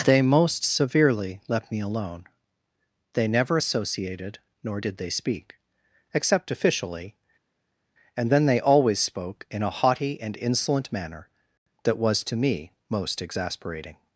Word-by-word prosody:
They 135 0 +7
most 150 +5 +4
"severely 125 -10 +3
left 115 0 -3
me 110 - -3
alone." 100 -4 -6 0.9
They 115 -2 +1
never 125 +8 +2
associated, 100 - -1 0.2
nor 105 -3 -5
did 100 -1 -5
they 90 -2 -7
speak, - - -4 0.5
except - - +2
officially, 85 +5 -2 1.0
and 120 -1 -1
then 145 +1 +5
they 125 -4 +4
always 140 -8 +5
spoke 95 +2 -3
in 105 -1 -5
a 100 - 0
haughty 140 +3 0
and 110 -2 -7
insolent 125 +3 0
manner 80 -5 -8 0.5
that 115 - +2
was 110 -2 +2
to 115 - -4
me 115 - -1 0.2
most - - -3
exasperating. 80 -2 -7
110 Hz, 135 wpm, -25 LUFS, 100-130 Hz, 1.0 s, They